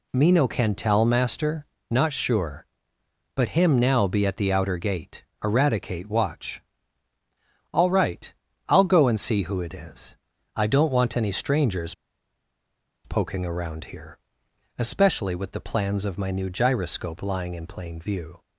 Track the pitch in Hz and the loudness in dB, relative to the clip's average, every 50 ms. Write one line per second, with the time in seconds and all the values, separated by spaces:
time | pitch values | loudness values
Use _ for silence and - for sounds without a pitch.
0 | _ _ - 127 143 175 180 175 139 - - - 120 107 101 - - 113 104 104 | _ _ 0 2 4 6 6 4 4 2 2 0 0 2 0 0 2 2 4 4
1 | 113 117 120 123 127 120 - - 151 151 160 156 - _ _ _ _ _ 117 123 | 4 4 4 2 2 0 -2 -4 -4 -4 -4 -6 -10 _ _ _ _ _ 0 0
2 | 151 156 143 - - - 120 104 87 76 73 73 - _ _ _ _ _ _ _ | 0 0 0 -2 0 2 2 0 0 -2 -6 -12 -18 _ _ _ _ _ _ _
3 | _ _ _ _ _ _ _ - 123 - - 165 180 170 143 120 120 131 139 123 | _ _ _ _ _ _ _ -2 -2 0 2 2 4 4 4 4 4 4 4 2
4 | 104 95 95 104 101 98 95 - 104 95 95 95 95 98 90 87 90 104 98 85 | 2 2 2 2 0 0 0 0 0 2 2 2 0 0 -2 -2 -2 -4 -4 -4
5 | 82 _ - - _ _ _ _ - 107 104 123 143 143 120 95 - - 92 85 | -6 _ -20 -20 _ _ _ _ -4 0 2 2 2 2 0 -2 -4 -6 -8 -8
6 | 90 104 104 113 107 87 85 _ - - - - _ _ _ _ _ _ _ _ | -6 -2 0 0 0 0 -4 _ -12 -14 -14 -14 _ _ _ _ _ _ _ _
7 | _ _ _ _ _ _ _ _ _ _ _ _ _ _ - 165 175 185 180 190 | _ _ _ _ _ _ _ _ _ _ _ _ _ _ 0 0 0 2 2 0
8 | 160 95 87 - - - _ _ _ _ _ _ _ - 143 175 196 175 185 170 | 0 0 -2 -8 -12 -14 _ _ _ _ _ _ _ 4 4 4 6 6 6 6
9 | 143 123 113 107 - - 113 101 90 82 98 92 87 85 85 85 85 80 - - | 6 4 4 2 2 2 2 0 0 -2 -4 -4 -4 -6 -8 -12 -14 -12 -10 -8
10 | - - - _ _ _ _ _ _ _ _ 113 107 107 120 139 160 147 131 123 | -8 -8 -10 _ _ _ _ _ _ _ _ -2 0 2 2 2 2 2 2 2
11 | 123 113 - 123 110 104 92 - - - 139 156 151 117 92 90 82 82 - _ | 2 2 0 0 0 0 0 -2 0 0 2 2 2 0 0 -2 -4 -6 -8 _
12 | _ _ _ _ _ _ _ _ _ _ _ _ _ _ _ _ _ _ _ _ | _ _ _ _ _ _ _ _ _ _ _ _ _ _ _ _ _ _ _ _
13 | _ - - 110 95 - - 92 90 87 85 87 87 82 80 82 80 - - 82 | _ -4 -2 -2 -2 -2 -4 -4 -4 -4 -4 -4 -4 -6 -6 -10 -10 -12 -14 -14
14 | 80 82 - _ _ _ _ _ _ _ _ _ _ _ _ - 120 - - - | -14 -16 -20 _ _ _ _ _ _ _ _ _ _ _ _ -2 -2 -2 2 4
15 | 196 190 - - 104 95 90 90 98 - - 98 - - - 110 101 98 101 98 | 4 4 4 0 -2 -2 -2 -2 -6 -6 -6 -8 -8 -2 -2 -2 0 0 -2 -2
16 | 95 101 90 95 98 95 92 95 95 95 92 - 120 131 131 107 90 - - - | -2 -2 -4 -2 -4 -2 -2 -2 -4 -4 -2 0 0 0 2 0 -2 -2 -4 -4
17 | - 85 80 - - 98 95 92 90 90 87 85 82 - - - 90 85 82 82 | -4 -8 -8 -6 -4 -4 -4 -2 -4 -6 -6 -8 -10 -10 -10 -10 -8 -8 -10 -8
18 | - 107 101 90 82 85 85 - _ _ _ | -4 -4 -4 -4 -6 -10 -14 -20 _ _ _